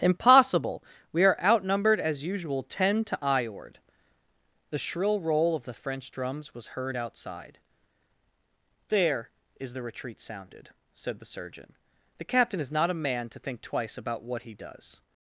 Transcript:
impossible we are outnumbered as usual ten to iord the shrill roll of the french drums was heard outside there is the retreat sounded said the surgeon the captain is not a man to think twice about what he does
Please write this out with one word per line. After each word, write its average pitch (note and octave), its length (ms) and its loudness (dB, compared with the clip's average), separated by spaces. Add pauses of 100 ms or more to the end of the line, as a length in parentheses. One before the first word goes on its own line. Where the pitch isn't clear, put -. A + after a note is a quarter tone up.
impossible F3+ 800 6 (280)
we E3 120 4
are F#3+ 160 6
outnumbered G3+ 600 4
as D3 240 -2
usual D#3+ 400 -2
ten G#3 420 2
to - 160 -4
iord A2+ 540 0 (960)
the D3 80 -2
shrill G3+ 420 0
roll D#3+ 340 4
of C#3+ 100 -6
the A#2+ 100 -8
french C3+ 360 -8
drums C3+ 460 -6
was - 240 -10
heard C3 180 -4
outside F#2+ 640 -8 (1300)
there D#3+ 420 2 (240)
is B2 180 -8
the B2+ 80 -6
retreat A#2+ 400 -8
sounded F#2+ 480 -12 (240)
said A2+ 260 -6
the - 120 -12
surgeon - 460 -12 (420)
the E3 60 -8
captain A#3 360 0
is C3 100 -4
not D#3 200 2
a D#3+ 140 -2
man B2 260 -2
to - 80 -14
think B2+ 240 -8
twice A#2+ 340 -4
about A#2 260 -6
what A#2+ 200 -6
he A2+ 100 -12
does - 480 -14 (200)